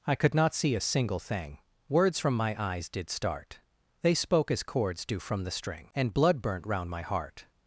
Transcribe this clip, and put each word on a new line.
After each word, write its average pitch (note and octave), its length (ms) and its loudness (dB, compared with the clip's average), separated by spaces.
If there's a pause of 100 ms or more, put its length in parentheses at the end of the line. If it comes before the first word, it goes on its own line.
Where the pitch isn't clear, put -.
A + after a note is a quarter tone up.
I C#3+ 80 2
could C#3 180 4
not D#3+ 220 4
see C#3 200 2
a G2 60 0
single G#2+ 380 0
thing, D2+ 400 -6 (320)
Words F3 280 4
from C#3 180 2
my A2 280 0
eyes F2+ 260 -2
did F2+ 200 -6
start; - 520 -4 (420)
They E3+ 120 4
spoke - 360 2
as B2+ 120 0
chords G2 440 -2
do G2+ 120 -4
from G2 260 -4
the F2+ 60 -4
string D#2+ 440 -8
And B2+ 200 0
blood D3 280 4
burnt F#2 240 -4
round F#2 240 -2
my E2+ 120 -4
heart. E2 440 -6 (200)